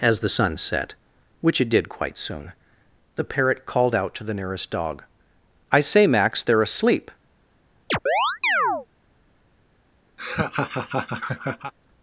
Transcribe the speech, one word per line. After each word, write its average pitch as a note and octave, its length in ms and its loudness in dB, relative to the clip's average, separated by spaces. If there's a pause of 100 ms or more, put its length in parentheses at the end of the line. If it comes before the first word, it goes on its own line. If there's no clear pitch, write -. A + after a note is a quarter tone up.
As A#2 180 2
the G#2+ 100 0
sun F2 280 4
set, - 380 -2 (440)
which - 220 0
it A#2+ 80 0
did G#2 180 2
quite - 300 -8
soon, D#2 360 -6 (640)
the - 80 -4
parrot C3 420 -2
called B2 280 2
out G2 220 -2
to - 80 -12
the G#2+ 100 -6
nearest F#2+ 380 -6
dog, D#2+ 320 -4 (680)
'I C#3 100 6
say, G#3 240 6
Max, A2 360 2
they're A2 200 2
asleep.' - 480 0 (4000)